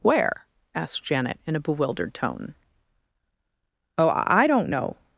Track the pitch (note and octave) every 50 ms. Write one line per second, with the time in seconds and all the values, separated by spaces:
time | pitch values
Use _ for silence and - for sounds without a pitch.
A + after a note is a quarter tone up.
0 | - G#3+ D4+ B3+ - - - - - _ _ _ _ _ _ D#3+ D#3+ - - -
1 | - - D3 C3 B2+ A#2+ - - _ D#3+ D#3+ D3+ D3 - D3+ D3 C#3+ C3 - -
2 | F2 - - - - A#2 B1 - G#1 - D3+ _ _ _ _ _ _ _ _ _
3 | _ _ _ _ _ _ _ _ _ _ _ _ _ _ _ _ _ _ _ -
4 | E3 D#3+ - - - - F3+ G3+ C4+ D#4 D4 A#3+ F3+ - D3 C3+ - - - _
5 | _ _ _